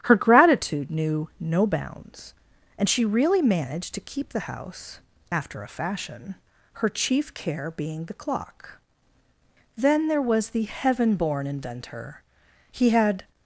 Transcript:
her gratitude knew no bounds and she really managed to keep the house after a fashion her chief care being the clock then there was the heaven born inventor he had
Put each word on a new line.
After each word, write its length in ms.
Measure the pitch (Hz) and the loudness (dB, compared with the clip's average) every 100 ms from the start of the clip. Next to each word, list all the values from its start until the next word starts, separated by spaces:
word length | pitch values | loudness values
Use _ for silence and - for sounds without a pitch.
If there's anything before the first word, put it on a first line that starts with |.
her 120 | - | 6
gratitude 720 | 190 - 240 339 285 - 143 139 | 6 8 8 8 6 0 -4 -2
knew 400 | 160 156 156 156 _ | -2 0 0 -4 _
no 280 | 160 165 214 | -2 0 2
bounds 680 | 160 139 - - - - _ _ _ _ - | 0 -4 -12 -18 -18 -20 _ _ _ _ -4
and 120 | 196 | -2
she 160 | - | 2
really 360 | 226 220 302 381 | 2 2 4 4
managed 520 | 277 180 131 156 - | 4 2 -2 -6 -8
to 60 | - | -12
keep 320 | - 277 - | -8 -10 -6
the 80 | 220 | -8
house 580 | - - - - - - _ _ _ | -8 -10 -12 -14 -18 -20 _ _ _
after 300 | 170 - 117 | -6 -6 -12
a 60 | 101 | -12
fashion 680 | - 170 196 - 110 156 185 _ _ _ | -6 -6 -4 -10 -12 -12 -14 _ _ _
her 160 | - 214 | -4 -2
chief 440 | - - 262 294 | -2 0 0 -2
care 360 | - - 151 147 | -8 -6 -6 -6
being 360 | 160 151 156 | -6 -6 -6
the 80 | 165 | -10
clock 680 | - - 247 - _ - - _ _ _ _ _ _ _ _ _ - | -10 -6 -6 -6 _ -20 -20 _ _ _ _ _ _ _ _ _ 0
then 300 | 269 302 311 | 2 2 2
there 140 | 302 | 0
was 280 | 247 220 208 | 2 0 0
the 140 | 226 | -4
heaven 520 | 214 - 262 254 226 | -4 -2 0 2 2
born 320 | 196 160 143 139 | 2 0 -2 -4
inventor 760 | 143 131 120 - 117 117 - _ _ _ _ _ | -6 -8 -10 -12 -12 -12 -16 _ _ _ _ _
he 200 | - 247 | 2 4
had 360 | 226 214 190 - _ | 4 2 0 -8 _